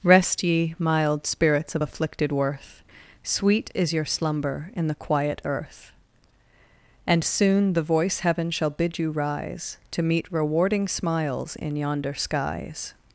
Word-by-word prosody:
Rest 185 0 +7
ye, 165 -2 +2
mild 155 -3 +1
spirits 155 0 +2
of 155 - +1
afflicted 150 0 -2
worth! 140 0 -3 0.4
Sweet 205 +3 +2
is 175 -4 +1
your 155 -1 0
slumber 150 +1 -2
in 170 -4 -1
the 150 - -1
quiet 145 -1 -1
earth; - - -6 1.2
And 170 -1 +4
soon 195 0 +4
the 170 - +2
voice 165 +4 +1
heaven 170 -1 0
shall 155 -2 0
bid 170 +3 -2
you 160 -1 -1
rise 145 +2 -4
To 170 - -1
meet 165 0 0
rewarding 175 +5 +1
smiles 165 -7 -2
in 150 -2 -5
yonder 145 -1 -2
skies. - - -4
160 Hz, 140 wpm, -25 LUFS, 150-170 Hz, 1.2 s, Rest